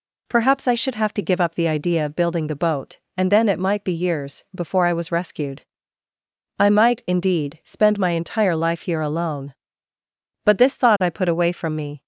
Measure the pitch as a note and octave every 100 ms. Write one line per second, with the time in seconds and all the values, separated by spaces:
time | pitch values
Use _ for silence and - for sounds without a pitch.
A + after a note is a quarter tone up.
0 | _ _ _ A#3 A#3 C4+ - A#3+ - A3
1 | G#3+ - E3+ F3+ E3+ - E3 D#3 F3 E3
2 | D3+ D3+ E3+ D#3+ D#3 D3 E3+ C#3+ - -
3 | _ - F#3 G#3 A3+ E3+ F#3 G#3 - E3
4 | F3+ D#3 C#3 - _ F3 E3+ F#3 F3 E3+
5 | E3+ E3+ F3+ - C#3+ C#3 _ _ _ _
6 | _ _ _ _ _ - G3+ G#3 A#3 A#3+
7 | - F3+ F#3 F3 D3 - - - G#3+ G#3
8 | F#3 E3+ E3 - G3+ D#3+ E3 E3+ - E3
9 | D3+ D#3 E3+ C#3+ C#3 - _ _ _ _
10 | _ _ _ _ - G3 C4 - B3 G#3
11 | F3+ - F3+ E3+ F3 F3 D#3+ D#3 D3 D3